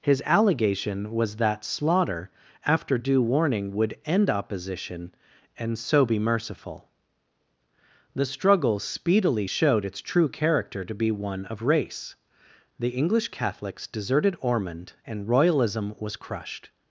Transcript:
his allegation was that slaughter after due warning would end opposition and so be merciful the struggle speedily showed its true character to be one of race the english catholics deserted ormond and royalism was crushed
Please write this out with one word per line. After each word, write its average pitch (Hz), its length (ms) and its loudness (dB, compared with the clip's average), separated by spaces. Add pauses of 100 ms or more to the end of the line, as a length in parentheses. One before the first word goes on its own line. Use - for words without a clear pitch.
his 135 240 2
allegation 110 840 2
was 113 240 0
that 107 280 0
slaughter 147 680 -2 (340)
after 147 320 2
due 131 260 2
warning 117 520 0
would 110 220 0 (100)
end 180 240 2
opposition 90 840 -6 (440)
and 113 200 -4
so 143 280 4
be 113 120 2
merciful 104 720 -4 (1300)
the 135 100 0
struggle 139 540 2
speedily 165 680 0
showed 113 400 2
its - 180 -8
true 170 260 2
character 127 560 -2
to 107 100 -8
be 110 180 0
one 98 340 -4
of 107 180 -8
race 139 500 -2 (640)
the 120 120 -2
english 170 400 0
catholics - 580 -6
deserted 135 520 0
ormond 92 540 -2 (100)
and 107 240 -8
royalism 117 720 2
was 107 160 -6
crushed - 540 -12 (220)